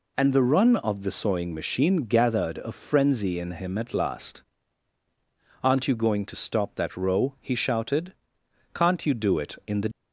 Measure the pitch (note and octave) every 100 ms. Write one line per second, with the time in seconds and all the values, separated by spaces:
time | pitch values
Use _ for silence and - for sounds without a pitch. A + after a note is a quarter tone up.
0 | _ - C3+ C3+ B2 D#3+ A#3+ A#3 G#2+ G2+
1 | G2 - G#2+ F#2 F2 D#2+ - - D#3+ F#3
2 | A2 A2+ A#2+ A2 E2+ D#2+ - - - C#3+
3 | C#3 B2 G2 F2 F2 F2 F#2 G2 A#2 F#2+
4 | D#2 B1 - - _ _ _ _ _ _
5 | _ _ _ _ _ _ C3 C3 C3 A2+
6 | A2 G#2 G2 - - A2+ G2+ - E2+ -
7 | F#2 F#2+ C3 _ - B2 - A2+ A2+ D3
8 | F3+ _ _ _ _ _ _ - E3+ F3+
9 | D#3 A#2+ G#2 E2 D2 - - G#2 G#2+ -
10 | _